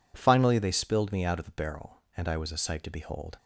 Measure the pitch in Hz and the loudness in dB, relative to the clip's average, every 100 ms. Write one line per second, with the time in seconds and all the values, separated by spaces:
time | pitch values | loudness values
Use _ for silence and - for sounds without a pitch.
0 | _ - - 127 127 117 101 - - 110 | _ 2 6 8 6 4 2 -2 0 0
1 | 101 101 90 87 - - 78 76 - - | 0 -2 -2 -2 -6 -6 -6 -8 -14 -18
2 | _ - 85 80 78 80 - 80 - 80 | _ -6 -4 -4 -4 -6 -4 -6 -6 -10
3 | - 76 80 - | -8 -10 -10 -14